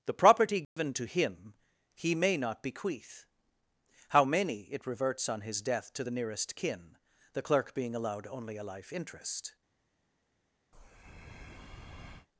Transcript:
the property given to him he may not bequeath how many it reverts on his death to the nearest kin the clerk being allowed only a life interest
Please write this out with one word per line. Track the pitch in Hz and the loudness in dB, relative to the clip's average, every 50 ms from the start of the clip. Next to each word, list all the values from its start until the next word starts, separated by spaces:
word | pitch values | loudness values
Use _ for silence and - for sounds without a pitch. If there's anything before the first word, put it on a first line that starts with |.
| _ | _
the | - - | -4 0
property | - 175 202 226 226 226 - 208 190 | 10 10 10 10 10 6 2 2 -2
given | 147 - _ 165 160 143 123 | -2 -4 _ -2 -2 -2 -2
to | - 120 | -4 -4
him | - - 180 160 110 90 82 95 110 - _ _ _ _ _ _ _ _ | -2 0 0 0 0 -2 -6 -16 -18 -20 _ _ _ _ _ _ _ _
he | - - 165 170 | -4 0 0 2
may | 160 175 196 190 | 4 2 2 2
not | 151 127 113 104 - - | 2 0 -2 -4 -4 -6
bequeath | 139 - - - 202 151 107 - - - - - _ _ _ _ _ _ _ _ _ _ _ _ _ _ - - _ | -8 -6 -4 -4 -4 -4 -4 -10 -18 -20 -20 -20 _ _ _ _ _ _ _ _ _ _ _ _ _ _ -20 -10 _
how | - 147 139 | 6 6 8
many | 135 151 185 202 170 120 104 98 - | 8 4 2 2 0 -2 -6 -8 -8
it | 127 135 - | -10 -6 -4
reverts | 131 123 110 131 131 127 - - - | -6 -2 0 0 0 0 -2 -4 -4
on | 113 107 | -4 -4
his | 101 110 104 98 | -4 -6 -6 -4
death | 101 127 123 110 - - _ | -2 0 -2 -2 -2 -6 _
to | - | -6
the | 127 120 | -4 -2
nearest | 120 123 120 110 107 101 - - - | -2 -2 -2 -2 -4 -6 -6 -6 -6
kin | - - 165 117 90 85 80 - _ _ _ _ _ _ _ _ | -4 -4 -4 -4 -4 -10 -20 -20 _ _ _ _ _ _ _ _
the | 135 | -6
clerk | 131 - 151 139 123 - - | 0 4 2 2 2 0 -4
being | 139 127 120 117 | -4 -4 -2 -2
allowed | 117 117 110 104 104 101 | -2 -2 -2 -4 -4 -8
only | 101 - 131 117 110 107 | -10 -10 -10 -8 -8 -8
a | 104 104 | -8 -8
life | 101 95 98 92 - | -8 -10 -10 -12 -8
interest | 151 180 160 - - - - - - - - - - _ _ _ _ _ _ _ _ _ _ _ _ _ _ _ _ _ _ _ _ _ _ _ - - - - - - - - - - - - - - - - - - - - - - - - - - - - - - - _ _ | -8 -8 -8 -8 -12 -12 -10 -10 -10 -8 -10 -12 -16 _ _ _ _ _ _ _ _ _ _ _ _ _ _ _ _ _ _ _ _ _ _ _ -20 -20 -20 -20 -20 -20 -20 -20 -20 -18 -18 -18 -16 -16 -16 -16 -16 -16 -16 -16 -16 -16 -16 -16 -16 -16 -14 -16 -16 -18 -20 _ _